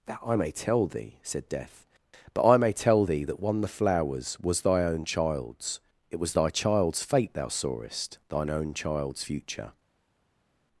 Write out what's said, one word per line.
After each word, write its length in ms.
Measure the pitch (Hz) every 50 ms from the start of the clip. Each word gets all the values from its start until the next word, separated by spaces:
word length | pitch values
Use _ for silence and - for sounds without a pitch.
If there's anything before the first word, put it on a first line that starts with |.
| _
"That 120 | - - - -
I 100 | 117 117
may 160 | 107 85 78
tell 360 | - - - - 117 120 101
thee," 320 | 78 - 57 53 53 - -
said 260 | _ - - 71 65 _
Death; 360 | 73 67 64 - - - - _ _ _ _ _ - - - - _
"but 140 | - -
I 100 | 113 123
may 160 | 123 117 110 101
tell 320 | - - 120 110 107 101
thee 220 | 87 78 73 71
that 140 | 71 73 -
one 220 | 95 107 107 107
the 60 | 104
flowers 720 | 95 - - 104 98 92 85 80 71 67 64 64 - - -
was 220 | - 87 87 -
thy 220 | - 98 92 90 87
own 200 | 85 82 80 80
child's; 760 | - - 87 82 80 78 69 60 58 60 _ - - - - _ _ _ _ _ _
it 80 | - 82
was 120 | 85 82 -
thy 160 | 85 80 80
child's 520 | - - - 110 107 104 92 82 78 - -
fate 320 | - - 135 113 -
thou 160 | _ 78 67 62
sawest, 680 | - - - 69 64 57 57 58 - - - - - _ _ _
thine 220 | - 76 76 73
own 240 | 76 78 78 76 76
child's 500 | - - 80 78 73 71 67 65 -
future." 520 | - - 73 69 - - - - 53 50 - _ _ _ _ _ _ _ _ _ _ _ _ _ _ _ _ _ _ _ _ _